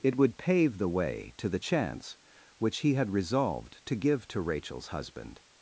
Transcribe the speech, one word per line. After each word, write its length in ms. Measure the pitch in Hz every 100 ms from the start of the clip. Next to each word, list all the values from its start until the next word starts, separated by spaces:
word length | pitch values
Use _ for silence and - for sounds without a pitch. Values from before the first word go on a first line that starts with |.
It 140 | 135 127
would 220 | 135 -
pave 400 | - 185 156 98
the 100 | 95
way 460 | 90 78 57 50 -
to 100 | 101
the 120 | 92
"chance" 600 | - 160 92 - - - _ - - -
which 220 | 113 -
he 140 | 147
had 160 | 135 113
resolved 760 | 98 87 127 123 64 57 -
to 120 | - 113
give 320 | 139 143 -
to 100 | 101
Rachel's 480 | 85 76 - 64 -
husband. 560 | 78 67 - 57 - _ _